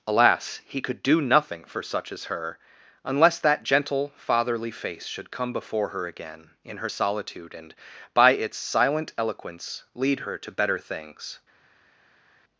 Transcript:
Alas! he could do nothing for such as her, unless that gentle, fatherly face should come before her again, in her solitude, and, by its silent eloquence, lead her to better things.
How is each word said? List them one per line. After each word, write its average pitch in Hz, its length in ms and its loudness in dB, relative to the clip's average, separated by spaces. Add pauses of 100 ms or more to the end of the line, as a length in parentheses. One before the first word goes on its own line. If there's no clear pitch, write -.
Alas! 110 580 4
he 135 160 -6
could 107 220 -6
do 156 180 4
nothing 123 420 2
for 92 200 -10
such - 280 -4
as 95 140 -12
her, 85 320 -6 (460)
unless 147 340 4
that 147 280 2
gentle, 139 520 0
fatherly 117 560 0
face 90 340 -8
should - 240 -10
come 123 220 -4
before 107 380 -2
her 90 160 -6
again, 80 460 -12 (120)
in 107 140 -12
her 107 120 -6
solitude, 101 640 -4
and, 80 220 -14 (400)
by 123 160 8
its 110 260 0
silent 143 600 0
eloquence, 98 640 -6 (140)
lead 135 240 0
her 98 180 -8
to - 140 -12
better 98 260 0
things. - 640 -10 (1200)